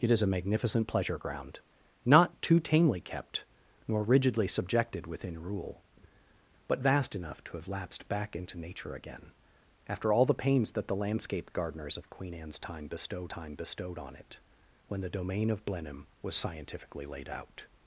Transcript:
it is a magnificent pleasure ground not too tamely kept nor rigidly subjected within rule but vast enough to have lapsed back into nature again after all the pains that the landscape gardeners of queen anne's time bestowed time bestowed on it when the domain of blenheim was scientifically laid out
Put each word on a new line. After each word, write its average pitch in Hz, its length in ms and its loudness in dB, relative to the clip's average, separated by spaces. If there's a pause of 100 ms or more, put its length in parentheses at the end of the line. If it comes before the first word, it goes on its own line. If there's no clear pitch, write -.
it 113 80 2
is 110 140 6
a 98 100 2
magnificent 107 540 2
pleasure 90 320 -2
ground 71 400 -8 (440)
not 151 380 8
too 165 180 6
tamely 156 420 4
kept - 440 -8 (420)
nor 107 140 2
rigidly 113 460 4
subjected 95 580 0
within 82 340 -6
rule 90 440 -6 (840)
but 131 120 2
vast 139 360 4
enough 85 280 -8
to - 100 -14
have 82 140 -8
lapsed 95 420 -6
back 104 260 -2
into 90 220 -4
nature 82 380 -10
again - 360 -14 (560)
after 107 240 0
all 117 140 6
the 135 80 2
pains 131 380 2
that - 160 -4
the 101 80 0
landscape 101 580 -2
gardeners 80 440 -4
of 82 120 -12
queen 92 240 -10
anne's 80 240 -6
time 78 300 -8
bestowed 85 440 -4
time 80 300 -10
bestowed 87 440 -6
on 69 160 -10
it - 260 -18 (480)
when 98 120 -4
the 92 80 -4
domain 95 420 0
of 104 140 -2
blenheim 76 420 -6 (160)
was 98 140 -2
scientifically 76 680 -4
laid 69 240 -10
out - 380 -12 (180)